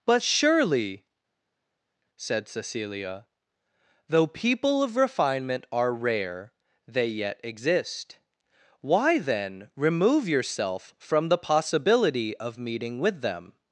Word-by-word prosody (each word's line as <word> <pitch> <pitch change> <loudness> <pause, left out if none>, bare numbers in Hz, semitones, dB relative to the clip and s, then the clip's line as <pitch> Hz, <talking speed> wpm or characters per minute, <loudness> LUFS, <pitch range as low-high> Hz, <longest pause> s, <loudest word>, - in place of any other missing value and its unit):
"But 240 0 +4
surely," 245 - +3 1.1
said - - -4
Cecilia, 100 -3 -7 0.8
"though 160 +1 +5
people 255 - +1
of 255 -3 -2
refinement 135 - +1
are 120 +1 +1
rare, 105 -4 -3 0.3
they 125 -3 0
yet 105 -2 -5
exist; 115 +10 -3 0.6
why, 330 0 +3
then, 100 - -4
remove 180 - +3
yourself 125 - -2
from 155 +1 0
the 175 - +5
possibility 155 - +2
of 120 +1 -9
meeting 120 0 -6
with 215 +7 0
them?" - - -6
130 Hz, 105 wpm, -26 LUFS, -, 1.1 s, though